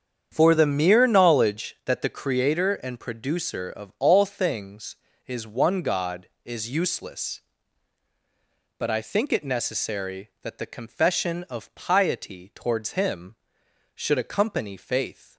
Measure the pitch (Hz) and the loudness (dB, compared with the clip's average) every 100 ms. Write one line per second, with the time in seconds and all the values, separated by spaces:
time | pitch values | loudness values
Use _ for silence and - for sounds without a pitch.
0 | _ _ _ - 160 160 151 143 165 220 | _ _ _ 4 6 6 4 4 4 6
1 | 247 208 180 143 110 107 - - - 127 | 6 6 6 6 4 0 -12 -10 -4 -2
2 | 131 - 139 127 131 156 190 196 131 120 | -2 -4 -2 0 2 0 -2 -2 -6 -8
3 | - 117 127 170 - 95 92 - 101 _ | -10 -8 -4 -4 -4 -6 -8 -8 -14 _
4 | 143 190 202 - 180 113 98 104 - - | 4 6 4 0 -2 -2 -8 -14 -16 -16
5 | _ _ - 123 110 110 156 190 135 95 | _ _ -8 -8 -6 0 0 0 -2 -2
6 | 90 90 92 _ 117 117 110 143 180 - | -2 -6 -14 _ -10 -8 -4 -2 -2 -4
7 | 92 71 - - _ _ _ _ _ _ | -10 -8 -10 -10 _ _ _ _ _ _
8 | _ _ _ _ _ _ _ _ 117 110 | _ _ _ _ _ _ _ _ -4 -2
9 | - 202 277 202 143 123 - 107 - 104 | -2 -4 0 -2 -2 -4 -2 -6 -4 -4
10 | 95 95 101 _ 113 - 113 - 113 - | -4 -8 -12 _ -12 -8 -10 -10 -14 0
11 | 165 - 175 170 180 120 - - - 190 | 0 2 -4 -6 -6 -10 -10 -16 0 2
12 | 185 123 - 92 92 - 120 113 107 - | 2 -2 -8 -14 -14 -6 -2 -2 -2 -2
13 | 196 90 90 - _ _ _ _ _ - | -2 -4 -10 -18 _ _ _ _ _ -12
14 | - 135 - - 214 151 107 95 - 127 | -2 -2 0 0 0 0 -6 -10 -2 -2
15 | 107 - - | -2 -10 -20